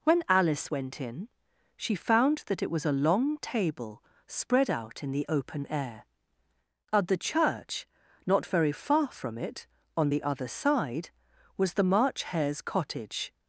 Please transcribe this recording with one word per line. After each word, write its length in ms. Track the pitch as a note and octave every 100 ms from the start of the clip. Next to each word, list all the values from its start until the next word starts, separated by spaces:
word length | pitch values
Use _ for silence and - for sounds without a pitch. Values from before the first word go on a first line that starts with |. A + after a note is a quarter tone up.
When 200 | - E4+ -
Alice 460 | F#3+ E3+ D3 -
went 300 | C#3 C3 -
in, 280 | B2 B2+ A3 _ _ _ _
she 200 | _ -
found 480 | G3+ - A3+ C4+ D4+ -
that 160 | F#3+
it 80 | -
was 140 | E3
a 80 | D#3+
long 440 | C#3 D3+ G3+ C#4 D4+
table 640 | - A#3 F3 D3 A2+ G#2 _ _ _
spread 420 | - - B3+ C4+
out 340 | C3+ A2+ -
in 80 | C#3
the 140 | C#3 D3
open 400 | D#3 - D3 C#3
air; 380 | D3+ C3 A2 - _ _ _ _ _ _ _ _
at 140 | G#3+ F3+
the 100 | F#3
church 680 | - D#4 D4 A2+ - - - _ _ _ -
not 180 | F#3+
very 280 | - F3 D3+
far 340 | C#3+ - D4+ C#4+
from 300 | - B2+ A2+
it, 300 | D3 - - _ _ -
on 140 | D3
the 140 | C#3+
other 240 | C#3+ C#3 B2+
side, 640 | - C#4 C#4+ C#3 B2+ - _ _ _ _ -
was 180 | F#3+
the 80 | -
March 400 | F#3 G3 C4 -
Hare's 380 | - F3 C#3+ D3
cottage. 720 | - G3 D3+ C3+ G#2+ - - _